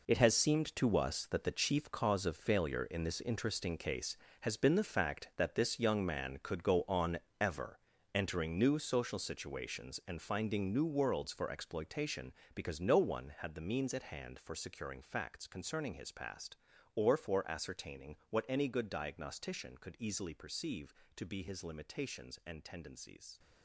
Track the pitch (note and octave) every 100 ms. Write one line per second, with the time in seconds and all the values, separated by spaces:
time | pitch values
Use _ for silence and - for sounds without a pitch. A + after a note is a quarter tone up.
0 | - A2+ A#2+ - - D3+ D#3 - B2 F2
1 | C2+ - - - - - - D3 - -
2 | A2 G2+ F#2+ D#2+ - G#2 D#2 B1+ B1 E2+
3 | E2 - - A2+ A2+ - F#2 D#2+ - B1+
4 | - - - - - G#2+ C#3 F3+ G#3+ -
5 | D#2 C#2+ - - E2+ - A#2 - A2+ G#2+
6 | F#2 D2 C2 C2+ - F#2 G2+ F2+ - F2+
7 | E2+ E2 _ _ G#2 D2 B1 - _ _
8 | _ G2+ G2 F2+ D#2+ E2+ B2+ D3+ - B2
9 | A#2+ G2+ - - D#2 C2+ A#1+ - B1 -
10 | - E2+ - G#2+ A2 G#2 F#2+ A#2 E3 C#3
11 | C3+ E2 C#2+ - F2 - - D#2+ D#2+ -
12 | D3+ - C2 - - - - D#2+ F#2 E3+
13 | C#3 B1+ C2+ - E2+ D#2 D#2+ B2 C3+ B2+
14 | - D2 B1+ B1+ - E2 F2+ - C#2+ C2+
15 | - A#2+ D2 - - F#2 - D#3+ C#3+ C#2+
16 | A#1 - A1+ G1+ - - _ - _ -
17 | G#2+ C#3 - F#2+ - D#2+ - F#2 D#2 C2+
18 | C#2 - _ A2 - C3 C#3+ A#2+ G#2+ F2
19 | D2 D2 D2 - - F#3 - B1 G2 D#2+
20 | A2 F#2+ F#2 D#2 - - E3 G2 C#2 -
21 | - - F2+ G2 F2+ F#2 E2+ D#2 - -
22 | C#3 - B1+ - - D#2 - F2+ D2 B1+
23 | - G1+ - - - -